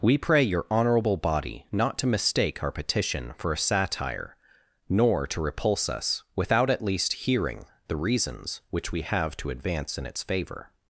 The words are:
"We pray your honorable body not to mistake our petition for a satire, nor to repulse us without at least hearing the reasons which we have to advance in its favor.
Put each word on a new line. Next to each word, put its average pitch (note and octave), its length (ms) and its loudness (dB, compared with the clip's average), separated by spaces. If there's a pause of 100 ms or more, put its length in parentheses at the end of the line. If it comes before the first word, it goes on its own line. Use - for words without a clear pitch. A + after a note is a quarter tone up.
"We B2+ 160 4
pray D3+ 240 4
your F#2 300 2
honorable A2+ 460 4
body D2+ 540 -2
not A2 260 0
to - 80 -2
mistake G#2+ 580 0
our C#2+ 80 0
petition D2 640 -2
for E2+ 160 -2
a D#2 60 0
satire, C2+ 800 -2 (500)
nor F#2+ 400 4
to - 140 -4
repulse F#2+ 480 0
us - 340 -4 (120)
without A#2 340 2
at B2 120 0
least F#2+ 320 0
hearing E2 520 -2 (220)
the D#2 100 -2
reasons D2+ 720 -2
which - 220 -2
we E2 100 -2
have D#2+ 360 -2
to C#2 120 -6
advance C#2+ 480 -4
in C2+ 80 -6
its - 180 -10
favor. - 480 -6 (220)